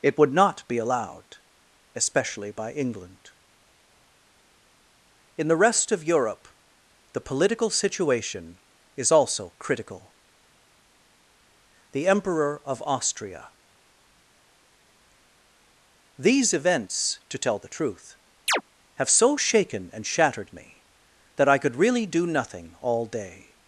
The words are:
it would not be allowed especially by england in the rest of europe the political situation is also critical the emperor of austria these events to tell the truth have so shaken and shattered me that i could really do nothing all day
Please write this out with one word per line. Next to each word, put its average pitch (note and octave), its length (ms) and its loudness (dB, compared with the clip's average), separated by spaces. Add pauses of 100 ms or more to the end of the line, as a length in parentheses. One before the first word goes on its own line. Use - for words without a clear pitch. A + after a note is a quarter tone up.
it C#3+ 160 2
would C#3+ 160 6
not F#3 340 2
be A#2+ 100 -4
allowed A2+ 600 -6 (580)
especially A2+ 560 -2
by A2 220 -10
england G#2 560 -8 (2000)
in D#3 100 -2
the E3 100 4
rest G#3+ 340 2
of E3+ 120 -2
europe C#3+ 440 0 (680)
the B2+ 80 -6
political G3+ 480 0
situation A#2+ 880 -2 (400)
is B2 140 0
also B2 480 2
critical G#2 560 -8 (1800)
the D3 160 -2
emperor E3 580 0
of C3+ 160 -6
austria G#2+ 680 -4 (2750)
these A#3 340 4
events D3+ 680 -2 (100)
to - 80 -8
tell G#2+ 220 -2
the - 160 -16
truth - 420 -6 (800)
have C3 120 0
so C#4 300 4
shaken A#2+ 560 0
and G#2+ 120 -12
shattered C3 480 0
me - 300 -20 (540)
that C#3+ 100 6
i C#3 120 6
could B2+ 180 -2
really A#3 300 2
do E3+ 200 0
nothing G2 540 -6
all A#2 260 -2
day G2+ 480 -12 (120)